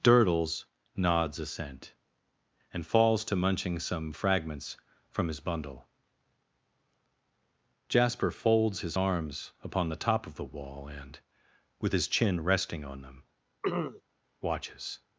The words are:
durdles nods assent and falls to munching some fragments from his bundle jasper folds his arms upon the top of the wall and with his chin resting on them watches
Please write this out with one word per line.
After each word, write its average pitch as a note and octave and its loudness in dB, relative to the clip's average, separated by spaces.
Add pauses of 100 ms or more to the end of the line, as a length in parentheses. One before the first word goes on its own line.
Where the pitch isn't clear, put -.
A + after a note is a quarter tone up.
durdles F2+ 4 (300)
nods E2+ 2
assent D2 -8 (800)
and E2+ -4
falls A2+ 4
to - 0
munching F2+ 0
some D#2+ -4
fragments D#2+ -2 (320)
from F2+ -2
his D#2 -4
bundle D2 -6 (2000)
jasper A#2+ 2
folds A2 2
his E2+ -4
arms F2 -2 (100)
upon F2 0
the D#2 -2
top A2 -2
of D#2+ -12
the D2+ -8
wall C#2+ -10
and C#2 -12 (600)
with G2 0
his F2 0
chin F#2 2
resting E2+ 0
on C#2 -10
them C2 -18 (1160)
watches - -6 (180)